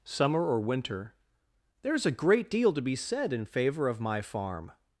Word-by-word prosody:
Summer 150 +2 +2
or 145 -9 +1
winter, 110 -3 -3 0.7
there's 285 - +1
a - - +4
great 200 - +4
deal 225 +2 +4
to 145 - -2
be 130 0 -1
said 235 - -2
in 115 -3 -3
favor 135 +6 0
of 120 -2 -2
my 110 -1 -2
farm! 95 -5 -7
130 Hz, 180 wpm, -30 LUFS, 110-170 Hz, 0.7 s, a